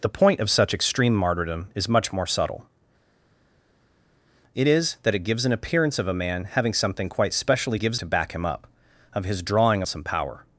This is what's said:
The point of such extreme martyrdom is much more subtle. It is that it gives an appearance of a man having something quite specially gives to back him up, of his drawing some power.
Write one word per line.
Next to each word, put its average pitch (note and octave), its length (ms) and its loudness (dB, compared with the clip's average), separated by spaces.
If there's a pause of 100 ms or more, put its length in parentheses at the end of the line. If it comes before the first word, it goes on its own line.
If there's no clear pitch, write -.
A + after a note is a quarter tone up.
The A2+ 80 -2
point G3 300 4
of G#2+ 100 -2
such - 240 4
extreme A#2+ 400 2
martyrdom F2 640 0
is G2 120 -4
much A#2 240 2
more F#2 140 -4
subtle. - 400 -4 (1900)
It C3 100 2
is D#3 380 2
that A2 100 2
it G2+ 60 0
gives A2+ 260 -2
an B2+ 60 4
appearance D3+ 480 0
of F#2 80 -2
a F#2+ 60 -2
man F2+ 300 -2
having A#2 300 0
something G2 340 -2
quite G2 260 0
specially B2 440 0
gives A2+ 260 -2
to A2+ 100 -6
back E2 280 -2
him E2+ 120 -4
up, D#2 220 -4 (480)
of G2 100 -2
his F#2+ 160 -2
drawing G#2 440 4
some D#2+ 180 -8
power. D2 420 -6 (140)